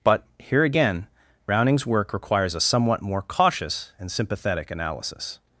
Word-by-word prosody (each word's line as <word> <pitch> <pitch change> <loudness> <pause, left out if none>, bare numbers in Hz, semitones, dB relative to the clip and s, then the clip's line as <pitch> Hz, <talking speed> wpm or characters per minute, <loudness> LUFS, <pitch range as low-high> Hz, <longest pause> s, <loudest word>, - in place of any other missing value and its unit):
But - - +4
here 140 +4 +2
again 135 - +2 0.4
Browning's 130 +7 +3
work 105 -3 0
requires 100 -2 0
a 80 - -3
somewhat 120 +1 +3
more 100 0 -4
cautious 95 - 0
and 90 - -10
sympathetic 90 - -3
analysis. - - -7
105 Hz, 140 wpm, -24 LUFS, 95-125 Hz, 0.4 s, But